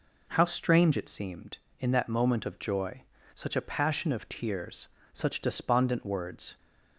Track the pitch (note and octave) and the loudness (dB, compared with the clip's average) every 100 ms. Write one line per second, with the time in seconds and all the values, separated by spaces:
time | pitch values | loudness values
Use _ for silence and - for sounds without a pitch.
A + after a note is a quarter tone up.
0 | _ _ _ - D#3 - - E3 E3+ - | _ _ _ 2 2 2 4 6 6 2
1 | - - G2 F2+ - - _ _ B2 B2+ | -2 -4 -4 -8 -14 -16 _ _ 0 0
2 | A#2+ A#2 B2 A#2+ G2+ F#2 - G2 F#2 C3 | 2 2 2 2 -2 -6 -2 -2 -2 -8
3 | _ _ - - - - - - D3 D3+ | _ _ -20 -10 -4 -4 -4 -2 0 0
4 | D#3+ A#2 - - A2+ F#2+ F#2 - - _ | -2 -4 -6 -6 -4 -4 -4 -6 -8 _
5 | _ - C#3+ - C3 - - B2 B2+ B2 | _ -4 -2 -2 2 2 4 2 2 0
6 | G2+ G2 F2 - - - _ _ _ | -2 -4 -4 -2 -2 -2 _ _ _